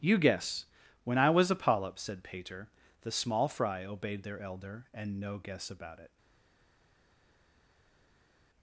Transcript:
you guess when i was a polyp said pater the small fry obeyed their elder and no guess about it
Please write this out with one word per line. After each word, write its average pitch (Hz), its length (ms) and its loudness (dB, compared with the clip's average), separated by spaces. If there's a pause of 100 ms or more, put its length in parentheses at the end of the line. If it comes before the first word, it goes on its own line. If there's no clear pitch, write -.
you 196 140 6
guess - 480 2 (380)
when 123 140 0
i 139 120 8
was 180 200 6
a 190 60 4
polyp 98 420 2
said 95 260 -8
pater 95 460 -12 (340)
the 113 80 -4
small 117 360 0
fry 98 380 -2
obeyed 101 380 -6
their 101 180 -8
elder 98 520 -10
and 104 260 -6
no 101 180 -6
guess 95 340 -10
about 85 280 -14
it 85 120 -20 (2500)